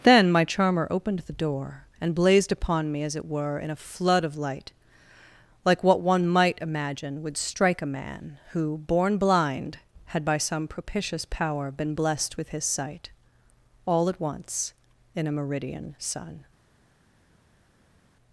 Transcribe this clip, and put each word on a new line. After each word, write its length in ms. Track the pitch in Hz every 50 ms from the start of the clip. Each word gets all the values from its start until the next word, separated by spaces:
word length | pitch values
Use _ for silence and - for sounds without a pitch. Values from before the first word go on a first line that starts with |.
| -
Then 280 | 240 254 233 190 180
my 140 | 175 170 165
charmer 420 | - - - 196 185 180 170 160 -
opened 340 | - 185 - 220 196 175 -
the 80 | - 147
door, 500 | - 160 151 139 135 135 139 139 135 - _ _ _
and 160 | - 170 160
blazed 360 | 160 175 185 196 196 190 -
upon 400 | 190 - - - 170 160 156 151
me, 120 | 147 147 147
as 120 | 151 147
it 120 | 156 -
were, 320 | 160 151 147 147 147 147 -
in 100 | - 156
a 60 | 156
flood 500 | - - - - - 180 180 180 180 165
of 120 | 156 147
light, 340 | 151 147 139 135 - - - _ _ _ _ _ _ _ _ - - - - - - - _ _ _ _
like 200 | 180 180 - -
what 180 | 185 185 -
one 260 | 170 175 185 185 175
might 300 | 170 175 180 180 180 - -
imagine 640 | 160 160 156 151 147 143 143 - - 139 139 151
would 160 | 156 156 143
strike 460 | - - - - - 202 180 175 - 160
a 100 | 143 135
man, 440 | 135 - - 143 - - 160 143 139 _ - -
who, 260 | 170 160 151 156 156
born 380 | 151 151 170 175 180 196 208
blind, 600 | 190 196 190 190 180 156 143 131 - - - - - _ _ _ - -
had 180 | - - 165 151
by 140 | 156 151 151
some 280 | - - 165 156 156
propitious 580 | 151 - - - - - - - - 170 160 -
power 440 | _ - - 170 156 147 143 143 139
been 240 | 135 147 156 151
blessed 460 | 151 156 156 156 156 143 - - -
with 140 | - 160 -
his 120 | - 156 -
sight, 460 | - - - 135 147 151 170 - - - _ _ _ _ _ _ _ _ _ _ _ _ _ _
all 220 | 180 170 165 170 185
at 120 | 180 -
once, 520 | 165 151 139 - - - - - - - _ _ _ _ _ _ _ _ _
in 100 | 175 156
a 60 | 151 147
meridian 600 | 147 143 139 143 139 123 131 - 156 151 - 147 _
sun. 460 | - - - - - 165 156 156 135 _ _ _ _ _ _ _ _ _ _ _ _ _ _ _ _ _ _ _ _ _ _ _ _ _ _ _ _ _ _ _ _ _ _ _ _ _